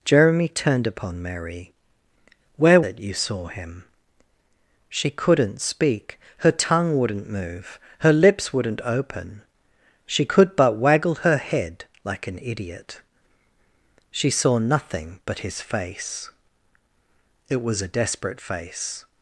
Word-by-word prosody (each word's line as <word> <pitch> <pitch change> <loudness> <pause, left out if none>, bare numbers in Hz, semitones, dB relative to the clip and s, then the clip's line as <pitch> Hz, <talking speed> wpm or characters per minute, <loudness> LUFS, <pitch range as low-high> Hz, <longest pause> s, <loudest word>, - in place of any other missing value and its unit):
Jeremy 160 +3 +6
turned 130 -8 0
upon 95 -4 -8
Mary. 85 0 -10 0.8
"Where 170 +4 +8
it - - -7
you 100 -3 -9
saw 90 -3 -3
him?" 90 +1 -14 1.0
She - - -1
couldn't 140 - +1
speak. 130 -10 -2 0.2
Her 165 - +5
tongue 165 -2 +2
wouldn't 105 -4 -3
move, 90 -4 -10 0.2
her 160 -1 +6
lips 190 0 +5
wouldn't 115 -4 -2
open; 115 -5 -6 0.6
she 150 - 0
could 195 +4 +5
but 130 -7 +4
waggle 155 +6 +4
her 160 -2 +3
head 85 -8 -5 0.2
like - - -7
an 90 -2 -10
idiot. 105 -8 -10 1.1
She 145 -3 0
saw 125 -4 +3
nothing 110 - -3
but - - -6
his - - -7
face. - - -7 1.2
It 130 -3 -2
was 115 -3 -2
a 95 - -6
desperate 115 +3 -3
face. - - -8
120 Hz, 125 wpm, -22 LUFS, 95-150 Hz, 1.2 s, Where